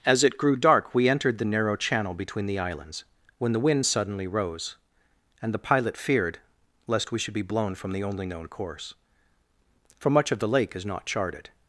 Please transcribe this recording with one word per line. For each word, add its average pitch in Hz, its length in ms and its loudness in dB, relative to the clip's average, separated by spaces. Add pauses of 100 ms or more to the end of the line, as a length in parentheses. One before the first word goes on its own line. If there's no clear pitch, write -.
As 131 180 6
it 135 140 4
grew 143 180 4
dark 127 400 4
we 123 120 6
entered 131 300 2
the 117 80 -2
narrow 107 300 2
channel 101 400 -2
between 101 320 -6
the 98 100 -2
islands, 78 460 -6 (340)
when 120 140 0
the 113 80 2
wind 139 260 4
suddenly 101 420 -2
rose, 90 500 -4 (680)
and 110 120 -2
the 110 40 -4
pilot 123 400 2
feared 95 400 0 (500)
lest 110 240 0
we 117 60 -2
should 107 160 -6
be 107 80 -2
blown 101 320 -2
from 95 180 -8
the 95 100 -4
only 98 240 -4
known 82 220 -8
course, - 460 -10 (1040)
for - 120 0
much 147 220 2
of 110 80 -2
the 110 80 -2
lake 117 260 0
is 92 120 -8
not 98 200 -8
charted. - 440 -6 (180)